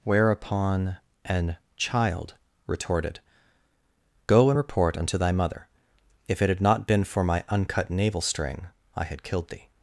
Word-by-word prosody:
Whereupon 100 -3 +1 0.3
an 85 -3 -2 0.2
child 115 -6 -1 0.3
retorted, - - -3 1.1
"Go 120 +5 +8
and 140 - +3
report 95 - +1
unto 85 +4 -1
thy 90 -1 +1
mother, 90 -2 -2 0.6
if - - -2
it 100 - +4
had 95 0 0
not 105 +3 +4
been 105 -2 +4
for 95 0 -1
my 85 -1 +1
uncut 100 -3 -1
navel 95 0 0
string, 90 +1 -2 0.3
I - - -3
had - - -11
killed - - -4
thee!" - - -15
95 Hz, 145 wpm, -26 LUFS, 90-105 Hz, 1.1 s, Go